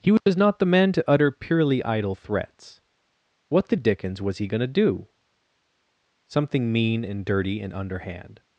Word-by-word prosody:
He 195 Hz, -, +4 dB
was 205 Hz, -3 st, +4 dB
not 205 Hz, +1 st, +4 dB
the 195 Hz, -, +2 dB
man 185 Hz, +1 st, +5 dB
to 165 Hz, -3 st, +1 dB
utter 145 Hz, 0 st, +5 dB
purely 145 Hz, -3 st, +1 dB
idle 110 Hz, -4 st, -2 dB
threats. 95 Hz, -, -8 dB, 0.7 s
What -, -, +2 dB
the -, -, +3 dB
dickens 95 Hz, +1 st, -1 dB
was 100 Hz, -2 st, -4 dB
he 105 Hz, -1 st, -4 dB
going 110 Hz, +4 st, -3 dB
to 125 Hz, -, 0 dB
do? 205 Hz, +11 st, +1 dB, 1.2 s
Something 140 Hz, -6 st, -1 dB
mean 115 Hz, 0 st, +1 dB
and 100 Hz, -3 st, -8 dB
dirty 95 Hz, +1 st, -1 dB
and 100 Hz, -3 st, -10 dB
underhand. 95 Hz, -2 st, -10 dB
115 Hz, 170 wpm, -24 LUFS, 100-165 Hz, 1.2 s, man